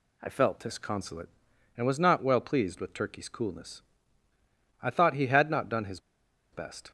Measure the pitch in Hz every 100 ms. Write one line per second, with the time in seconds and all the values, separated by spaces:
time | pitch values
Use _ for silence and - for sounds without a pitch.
0 | _ _ 98 - 123 87 - - - 104
1 | - 82 87 _ _ _ _ - 123 135
2 | 180 160 131 123 - 143 95 85 92 -
3 | 104 - - - 110 82 - - _ _
4 | _ _ _ _ _ _ _ _ 123 -
5 | 170 139 131 139 151 147 98 113 101 92
6 | _ _ _ _ _ - 78 - -